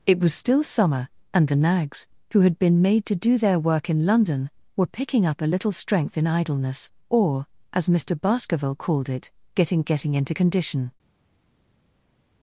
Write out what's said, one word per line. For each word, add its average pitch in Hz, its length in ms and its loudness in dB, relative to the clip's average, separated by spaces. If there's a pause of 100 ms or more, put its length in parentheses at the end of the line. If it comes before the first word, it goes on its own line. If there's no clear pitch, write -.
It 180 120 4
was 175 140 2
still 269 300 2
summer, 147 460 0 (220)
and 165 160 4
the 143 80 0
nags, 160 520 0 (260)
who 202 80 4
had 180 160 4
been 175 240 4
made 208 240 2
to 208 100 -4
do 233 220 0
their 202 220 2
work 160 280 -2
in 156 180 0
London, 170 440 0 (260)
were 185 120 0
picking 233 400 -2
up 151 140 -4
a 156 100 0
little 185 200 -2
strength - 460 -2
in 156 80 0
idleness, 143 640 -2 (200)
or, 156 360 0 (260)
as 185 160 0
Mister 175 280 0
Baskerville 151 600 -2
called 139 340 -2
it, 131 200 -8 (240)
getting 165 300 0
getting 147 320 -2
into 139 180 -2
condition. 160 600 -2 (1600)